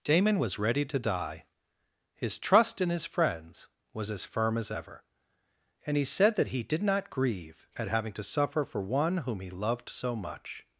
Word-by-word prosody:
Damon 190 +7 +4
was - - 0
ready 115 +8 +1
to 140 0 -2
die. 90 - -3 0.7
His - - -1
trust 215 0 +5
in 180 - +2
his 170 -1 0
friends 85 - -2 0.3
was 110 -1 -4
as 105 -3 -3
firm 110 0 0
as 115 - -3
ever; - - -8 0.8
and 145 -1 0
he 145 - +3
said 210 - +5
that - - +2
he 125 -3 -3
did 155 - -1
not 200 -1 +1
grieve 100 - -3
at - - -3
having 110 -1 -1
to 105 - -6
suffer 145 +7 +1
for 105 - -5
one 145 - +1
whom 125 - -4
he 95 -1 -9
loved 115 +6 -3
so 125 -1 -1
much. 95 -6 -9
125 Hz, 190 wpm, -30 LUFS, 105-160 Hz, 0.8 s, trust